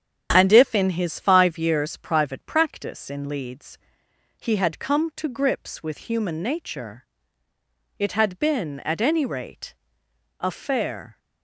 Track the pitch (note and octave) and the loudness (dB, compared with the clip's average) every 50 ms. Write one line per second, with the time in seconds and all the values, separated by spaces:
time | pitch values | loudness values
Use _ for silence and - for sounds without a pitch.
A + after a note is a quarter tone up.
0 | _ _ _ _ _ _ - F#3 F#3+ F#3+ G3+ A#3 C4+ - - G#3 F#3+ F#3+ E3+ E3+ | _ _ _ _ _ _ 4 4 6 8 8 8 8 8 4 0 0 0 0 0
1 | F3+ E3 - - _ G3 F#3 F#3 F3+ F3+ D#3 - D#3+ E3 D#3+ D3+ D3 D#3+ - - | -4 -4 -6 -2 _ 6 6 6 6 4 0 -2 -2 0 0 0 -2 -4 -8 -14
2 | - - E3+ D#3 D3+ C#3 C#3+ B2 _ - - D#4+ E4 D4+ - - - A#2+ - - | -6 0 2 2 2 0 -4 -12 _ -4 0 0 0 0 -4 -10 -10 -10 -10 -10
3 | - - C#3+ C#3+ C#3+ C#3+ D3 C#3+ C3 B2 B2+ C#3 - - - _ _ _ _ _ | -12 -10 -8 -6 -6 -4 -4 -4 -6 -8 -10 -12 -16 -20 -20 _ _ _ _ _
4 | _ _ _ _ _ _ _ _ - A#3 A3 F#3 G3 E3 E3 - - - C#4+ D4+ | _ _ _ _ _ _ _ _ -2 0 0 2 2 0 0 -4 -2 0 0 0
5 | D#4+ D#4+ _ - - C#4+ A#3+ C4 C#4 C4 - _ _ - - - - D#3 D3+ - | 0 -2 _ -6 -8 -6 -4 0 0 0 0 _ _ -16 -14 -8 -8 -8 -8 -8
6 | - - A3+ A3+ G#3+ F#3 D#3 D#3+ F3+ A#3 D4+ F4 _ - - C#3+ A#2+ G#2+ G#2 B2+ | -6 -4 -4 -2 -2 -2 -4 -4 -4 -4 -4 -6 _ -10 -10 -8 -8 -10 -12 -16
7 | _ _ _ _ _ _ _ _ _ _ _ _ _ _ _ _ _ _ _ _ | _ _ _ _ _ _ _ _ _ _ _ _ _ _ _ _ _ _ _ _
8 | G#3 G3+ - G#3+ A3 G3+ F3+ _ D4 D#4 D4+ C4 F3 D3+ C#3+ C#3 - - E3 D#3 | -4 -2 2 0 0 0 0 _ 0 0 0 0 -2 -4 -6 -6 -4 -4 -2 0
9 | A3 C#4+ E4 E4 C#4+ G3+ C#3+ B2+ A#2 D2+ - _ - - _ _ _ _ _ _ | 0 0 2 0 0 -2 -4 -6 -8 -10 -12 _ -16 -16 _ _ _ _ _ _
10 | _ _ _ _ _ _ _ _ - F#3 - - - - C4+ B3 G3 C#3 A2+ G2+ | _ _ _ _ _ _ _ _ -4 -4 -4 -4 -4 -2 0 0 0 -2 -4 -8
11 | E2+ A2 A2+ _ _ _ _ _ | -10 -14 -18 _ _ _ _ _